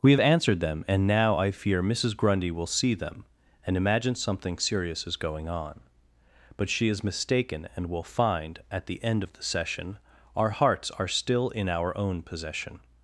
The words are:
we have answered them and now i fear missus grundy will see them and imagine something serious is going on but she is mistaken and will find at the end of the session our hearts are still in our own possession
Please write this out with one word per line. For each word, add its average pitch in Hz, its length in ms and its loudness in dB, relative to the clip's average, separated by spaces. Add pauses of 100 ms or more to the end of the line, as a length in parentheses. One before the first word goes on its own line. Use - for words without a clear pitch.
we 135 100 10
have 139 80 6
answered 127 420 4
them 78 260 -2
and 98 220 4
now 107 280 4
i 98 140 2
fear 95 320 0
missus 110 300 0
grundy 95 400 2
will 85 180 -4
see 123 240 0
them 78 300 -8 (420)
and 98 80 2
imagine 110 400 2
something 95 420 -4
serious 87 500 -4
is 82 100 -6
going 78 320 -6
on 80 320 -6 (760)
but 101 120 -2
she - 180 0
is 104 160 0
mistaken 101 720 -2
and 87 140 -4
will 85 160 -4
find 82 560 -2 (100)
at 95 160 -6
the - 160 -8
end 110 200 0
of 95 120 -6
the - 100 -18
session 85 560 -6 (360)
our 110 160 2
hearts 107 440 0
are 92 160 -4
still 123 420 0
in 101 180 -2
our 87 280 -2
own 95 260 -2
possession 80 580 -10 (220)